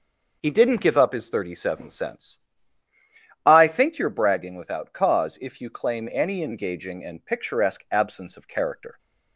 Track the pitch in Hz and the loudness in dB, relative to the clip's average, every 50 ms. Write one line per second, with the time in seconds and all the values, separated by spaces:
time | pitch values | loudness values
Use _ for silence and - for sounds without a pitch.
0 | _ _ _ _ _ _ _ _ - 151 147 208 240 240 254 214 - 165 139 147 | _ _ _ _ _ _ _ _ -4 0 4 4 4 4 4 2 2 2 4 4
1 | 131 120 - 117 - - - 107 95 87 87 - - 98 80 - - - - - | 4 4 2 -8 -6 -4 -4 -4 -4 -4 -10 -4 -4 -4 -4 -4 -8 -12 -8 -8
2 | 87 65 55 _ - - - _ _ _ _ _ _ _ _ _ _ _ _ _ | -8 -8 -8 _ -18 -20 -20 _ _ _ _ _ _ _ _ _ _ _ _ _
3 | _ _ _ _ _ _ - _ _ - 156 160 165 156 - - 269 330 - - | _ _ _ _ _ _ -20 _ _ 8 10 10 8 6 4 0 0 0 0 -4
4 | 208 139 98 120 107 101 95 90 85 90 90 90 82 - 95 80 - _ _ - | -4 -4 0 2 2 2 2 0 -2 -10 -12 -12 -10 -8 -8 -8 -8 _ _ -2
5 | 190 180 127 92 80 78 - - - 127 - - 127 117 _ - - 127 120 117 | 0 2 2 2 0 -2 -6 -8 -10 -12 -10 -12 -14 -14 _ -6 -4 -4 -4 -4
6 | 113 117 - 127 151 185 202 185 165 131 104 95 104 92 90 82 92 95 90 92 | -8 -6 -4 -4 -2 -2 -4 -6 -6 -6 -6 -6 -6 -6 -6 -6 -8 -12 -12 -10
7 | 87 87 85 - _ - - 240 - - 139 117 104 95 - - _ _ - 104 | -12 -12 -14 -14 _ -8 -8 -6 -6 -6 -2 0 0 0 -2 -6 _ _ 0 0
8 | 107 101 - - 92 85 - 85 _ _ - 107 90 76 69 _ - 69 - _ | 0 -2 -4 -14 -14 -14 -16 -18 _ _ -4 -4 -4 -4 -4 _ -16 -20 -20 _
9 | _ _ _ _ _ _ _ | _ _ _ _ _ _ _